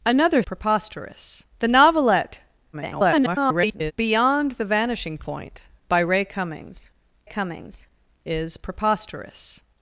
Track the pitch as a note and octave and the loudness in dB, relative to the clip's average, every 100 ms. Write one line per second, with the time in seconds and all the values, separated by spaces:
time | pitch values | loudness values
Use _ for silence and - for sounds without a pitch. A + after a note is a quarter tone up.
0 | A3 C4 E4 D4 F#3+ F3+ G#3+ G#3+ - - | 2 4 4 2 0 -4 0 0 -2 -12
1 | - - - - _ _ A#3 B3+ D4+ D#4+ | -14 -14 -14 -14 _ _ 2 6 6 6
2 | B3+ F#3 - - _ _ _ D3+ C#3+ C#3+ | 4 2 0 -12 _ _ _ -12 -10 2
3 | F#3 D4+ C4+ F#3 C4+ E3 G#3+ - D#3 - | 4 4 2 0 0 2 0 0 -6 -2
4 | A3+ A3 B3+ C#4+ C#4+ B3 G3+ G#3+ A#3+ A3+ | 2 4 4 2 -2 -4 -2 0 0 -4
5 | E3 D#3 - D3 - - - _ _ F3 | -6 -8 -8 -10 -12 -20 -20 _ _ 0
6 | E3+ F#3 G3 G#3 F3 D#3 - - - _ | 2 0 0 -4 -6 -8 -14 -20 -20 _
7 | _ _ - - F#3+ D#3+ F2 - - _ | _ _ -10 -6 -6 -6 -14 -20 -20 _
8 | _ _ - D#3+ E3 - - - G#3+ G#3+ | _ _ -6 -4 -4 -8 -12 -2 0 0
9 | - C3 - - - - _ _ | -4 -14 -16 -14 -14 -14 _ _